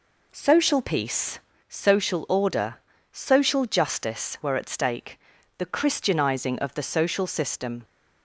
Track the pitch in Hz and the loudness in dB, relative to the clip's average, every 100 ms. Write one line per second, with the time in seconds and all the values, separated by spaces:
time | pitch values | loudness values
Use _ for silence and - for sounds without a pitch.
0 | _ _ _ - - 330 330 277 - 143 | _ _ _ -2 6 6 6 0 0 -2
1 | 107 - - - _ _ _ - - 202 | -2 -4 -6 -10 _ _ _ 0 2 4
2 | - 175 - 190 196 123 107 117 _ _ | 2 -4 0 2 2 0 -2 -6 _ _
3 | _ - - 262 277 269 254 - 151 - | _ -16 4 4 6 0 0 0 0 -2
4 | 113 113 - - 147 135 - - 131 120 | -6 -6 -10 -6 -2 -2 -4 -2 -2 -2
5 | - - _ _ _ - 180 - 294 - | -10 -20 _ _ _ -10 -8 -2 -2 0
6 | - 165 143 131 131 127 139 - - 165 | 0 2 2 0 -2 -2 -4 -4 -4 0
7 | 170 - 185 - 143 - 123 120 120 _ | 0 -2 -4 -2 -4 -4 -6 -8 -12 _
8 | _ _ | _ _